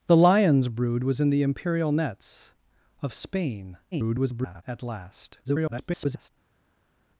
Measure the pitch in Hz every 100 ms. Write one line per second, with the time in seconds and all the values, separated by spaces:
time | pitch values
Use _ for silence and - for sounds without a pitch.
0 | - 170 175 202 196 139 123 117 120 120
1 | 127 127 147 143 139 139 180 165 156 151
2 | 147 101 - - - _ _ _ _ _
3 | 139 - - 190 165 104 95 87 _ 165
4 | 113 117 131 120 127 90 - 120 123 107
5 | 90 - - - 127 147 156 123 - 135
6 | 143 127 - _ _ _ _ _ _ _
7 | _